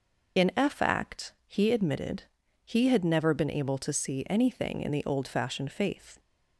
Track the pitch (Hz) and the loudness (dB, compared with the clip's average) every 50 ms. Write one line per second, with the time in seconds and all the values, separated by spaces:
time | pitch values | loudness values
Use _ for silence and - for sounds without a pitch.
0 | _ _ _ _ _ _ _ 185 180 190 - 247 277 294 - - - - - - | _ _ _ _ _ _ _ 2 2 4 2 2 0 0 0 0 0 0 0 -2
1 | - _ - - - - _ _ _ _ - - 196 220 233 226 202 151 135 - | -4 _ -10 -14 -14 -14 _ _ _ _ 0 2 2 4 4 2 2 0 0 -2
2 | - - - 196 - _ _ _ _ _ _ _ _ - - 226 247 262 254 214 | -4 -6 -6 -8 -10 _ _ _ _ _ _ _ _ -2 0 2 4 4 4 4
3 | 175 170 165 160 151 160 151 135 160 143 - 147 139 127 135 135 - - 143 - | 4 2 2 4 4 2 2 2 0 -2 0 -2 -2 -2 -2 -2 -4 -4 -4 -4
4 | - - 139 135 - - 180 220 254 262 - - - - - - - - 147 147 | -4 -4 -4 -4 -2 0 2 2 2 2 2 -2 -6 -4 -4 -4 -2 -2 -2 -2
5 | - - 143 135 131 - - 135 120 139 - - 139 135 - - 202 175 - - | -2 -2 -2 -2 -2 -2 -2 -2 -2 -2 -4 -6 -8 -8 -4 -4 -4 -4 -4 -8
6 | - - - - _ _ _ _ _ _ _ | -14 -20 -20 -20 _ _ _ _ _ _ _